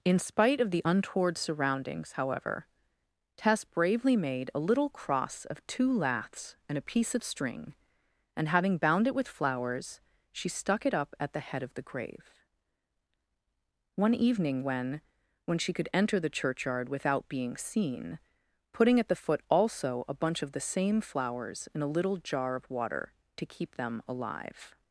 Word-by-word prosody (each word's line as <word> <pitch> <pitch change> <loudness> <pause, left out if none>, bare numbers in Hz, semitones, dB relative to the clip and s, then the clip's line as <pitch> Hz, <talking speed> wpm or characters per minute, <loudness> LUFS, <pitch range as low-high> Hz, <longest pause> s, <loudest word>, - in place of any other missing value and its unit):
In 185 0 +6
spite 220 +9 +4
of 245 -5 +3
the 170 -1 +2
untoward 180 0 +2
surroundings, 135 - -2
however, - - -3 0.7
Tess 215 0 +3
bravely 230 +10 +3
made 130 - -1
a 140 - -1
little 240 - +3
cross - - -2
of - - -10
two 260 0 +2
laths 240 - -1
and 145 - -2
a 140 - -4
piece 230 0 0
of 240 - 0
string, - - -5 0.6
and 155 - -1
having 180 +3 +4
bound 165 +9 +5
it 270 - +1
with 270 -2 0
flowers, 125 -3 -3 0.3
she - - -4
stuck 200 +6 0
it 275 - +3
up 145 0 -1
at 145 -1 -4
the - - -3
head - - -6
of - - -9
the - - -8
grave - - -9 1.7
one 210 +4 +5
evening 200 - +2
when 130 +2 -2 0.4
when 170 - +1
she 180 +2 0
could 170 -1 -3
enter 205 +3 +4
the 155 -3 -1
churchyard 130 -3 -2
without 140 0 0
being 125 -3 -4
seen, 125 - -3 0.5
putting 240 +1 +7
at 225 - 0
the 180 - +4
foot 155 -3 -1
also 140 - +3
a 140 - -4
bunch 160 +3 -1
of 145 - -6
the - - -5
same 200 +3 +1
flowers 125 - -5
in 150 - -4
a 145 - 0
little 175 +6 0
jar 130 -6 -2
of 130 - -9
water 120 -4 -4 0.2
to - - -5
keep - - -8
them 115 -2 -5
alive. 125 -3 -8
160 Hz, 170 wpm, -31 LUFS, 130-210 Hz, 1.7 s, putting